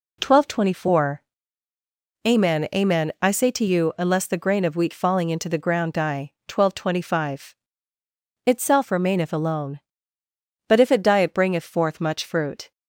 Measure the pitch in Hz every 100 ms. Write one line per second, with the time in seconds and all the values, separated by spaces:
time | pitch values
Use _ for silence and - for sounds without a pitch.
0 | _ _ - 269 285 - 196 185 180 170
1 | 143 143 _ _ _ _ _ _ _ _
2 | _ _ 226 233 180 156 151 196 196 165
3 | 156 - 190 202 254 - 208 180 160 -
4 | 180 185 - 180 190 202 175 160 170 -
5 | 180 185 165 165 170 160 175 170 165 165
6 | 156 139 143 _ - - 196 - 190 180
7 | - 165 151 135 - _ _ _ _ _
8 | _ _ _ _ - 240 - 277 262 180
9 | 185 190 160 156 160 156 139 143 _ _
10 | _ _ _ _ _ _ _ 226 254 254
11 | 196 202 170 - 185 175 - 170 160 -
12 | 160 156 - 165 147 117 - _